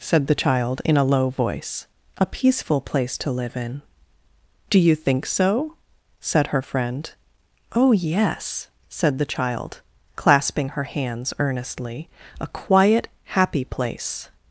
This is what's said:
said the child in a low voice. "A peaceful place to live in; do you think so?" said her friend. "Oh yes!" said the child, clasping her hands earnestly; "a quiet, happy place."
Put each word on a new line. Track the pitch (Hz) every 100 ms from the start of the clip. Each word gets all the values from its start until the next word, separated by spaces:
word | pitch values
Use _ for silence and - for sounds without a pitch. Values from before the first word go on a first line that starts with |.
said | - 160
the | 135
child | 143 147 127 120 131 -
in | 151
a |
low | 135 139 131
voice. | 131 113 71 - - - _ _ -
"A | -
peaceful | - 254 262 - 143
place | - 143 127 -
to | 151
live | 127 123 123
in; | 120 139 _ _ _ _ _ _ _ _ _
do | 196
you | 170
think | 156 - 131
so?" | - - 185 220 311 - _ _ _ _
said | - 160 143
her | 135
friend. | - 135 120 127 - - _ _ _ _ _
"Oh | 233 262
yes!" | 208 170 175 202 - - - - _ _
said | - 151 131
the |
child, | 147 - 127 120 - - _ _ _
clasping | - - 139 - - 135
her | -
hands | 139 147 127 117 123 -
earnestly; | 143 127 123 - 120 120 165 _ - -
"a | -
quiet, | - - 190 202 226 - _
happy | - - 185 151
place." | 127 - 123 - - - - _ _